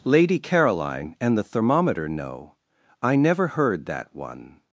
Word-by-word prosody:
Lady 170 Hz, +6 st, +4 dB
Caroline 75 Hz, -, 0 dB
and 120 Hz, -2 st, +2 dB
the 105 Hz, -, -1 dB
thermometer 115 Hz, -, 0 dB
no, 70 Hz, -5 st, -10 dB, 0.5 s
I 125 Hz, +3 st, +2 dB
never 175 Hz, +6 st, +3 dB
heard 140 Hz, -, -1 dB
that -, -, -8 dB
one. -, -, -15 dB
120 Hz, 140 wpm, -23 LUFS, -, 0.5 s, Lady